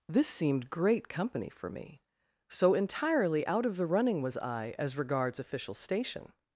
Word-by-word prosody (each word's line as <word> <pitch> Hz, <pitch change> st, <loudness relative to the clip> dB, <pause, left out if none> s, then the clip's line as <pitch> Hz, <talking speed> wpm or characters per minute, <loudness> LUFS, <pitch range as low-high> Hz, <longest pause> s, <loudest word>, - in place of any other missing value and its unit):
This 285 Hz, +5 st, +4 dB
seemed 135 Hz, -, 0 dB
great 205 Hz, +9 st, +2 dB
company 240 Hz, -, -4 dB
for -, -, -10 dB
me, -, -, -13 dB, 0.5 s
so 185 Hz, 0 st, +5 dB
entirely 200 Hz, -, +2 dB
out 225 Hz, +3 st, +2 dB
of 220 Hz, -7 st, -1 dB
the 180 Hz, -, +1 dB
running 195 Hz, -, +3 dB
was 130 Hz, -1 st, -3 dB
I 115 Hz, -2 st, -5 dB
as 140 Hz, -2 st, -3 dB
regards 135 Hz, -3 st, -1 dB
official 130 Hz, -6 st, -6 dB
station. 200 Hz, -, -4 dB
165 Hz, 165 wpm, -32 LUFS, 130-220 Hz, 0.5 s, so